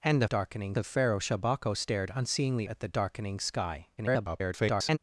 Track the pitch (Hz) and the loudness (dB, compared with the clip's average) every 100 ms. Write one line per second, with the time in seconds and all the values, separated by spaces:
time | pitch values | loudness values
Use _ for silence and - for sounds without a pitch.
0 | 156 147 113 110 98 107 98 101 104 135 | 4 4 4 2 -2 -6 -2 -2 0 2
1 | 127 101 - 104 113 135 113 104 - 104 | 4 2 0 0 0 0 -2 -2 -2 -2
2 | 95 123 123 - 135 123 104 110 101 117 | -2 -2 -2 0 0 0 -2 -4 -4 -2
3 | 98 - 101 98 - - 90 76 - - | -2 -2 -6 -4 -4 -2 -4 -6 -10 -6
4 | 110 127 98 82 92 - 107 104 - 156 | 0 0 0 -2 -2 0 2 2 2 0